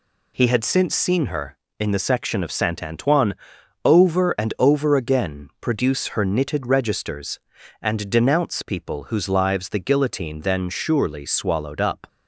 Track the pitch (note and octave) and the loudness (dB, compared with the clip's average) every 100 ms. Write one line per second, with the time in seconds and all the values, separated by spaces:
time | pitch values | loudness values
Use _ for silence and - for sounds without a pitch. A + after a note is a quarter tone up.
0 | _ _ _ - B2 B2 - F#3 F#3 - | _ _ _ 0 2 2 2 0 0 -2
1 | - F3+ A2+ E2 C#2+ _ _ _ G#2+ G2+ | 0 0 0 -4 -6 _ _ _ -2 0
2 | - B2 - G#2 F2 - F2+ E2+ D#2+ D#2+ | 0 -2 0 -4 -4 -2 -2 -2 -8 -4
3 | - D3 A2 F#2+ - - _ _ C3 E3+ | 2 4 2 -2 -12 -20 _ _ 6 6
4 | F#3 D#3+ F3+ - A2 - C3 D3 D3 C#3 | 6 2 0 0 -2 2 4 4 2 0
5 | A#2 C3 F2+ D2 C#2+ _ - A2 B2+ C3+ | 2 0 0 -6 -14 _ -4 0 0 0
6 | - - G2 G#2 C3+ D3 B2 C3+ A2+ G2 | -4 -2 2 2 0 -2 0 0 0 -4
7 | - D2 D2 - _ _ - _ G#2 A2 | -6 -8 -10 -14 _ _ -20 _ -4 -4
8 | G2+ A#2 B2 D#3+ E3+ - - F2+ - D2+ | 0 2 4 2 -2 -8 -6 -6 -4 -8
9 | D2 A2 F#2+ F#2+ F#2+ F#2+ F2+ G2+ F#2+ C#3 | -4 -4 0 0 2 -2 -4 -6 0 0
10 | C3 - E2 D#2 F#2+ F#2 F2+ - - D#3 | 0 -2 -6 -4 -2 0 -2 -4 -2 0
11 | F2+ D2 C#2+ - F#2+ D#2+ D2+ D2+ G2+ - | 0 -4 -6 -4 -2 -2 -4 -2 -2 -2
12 | - _ | -14 _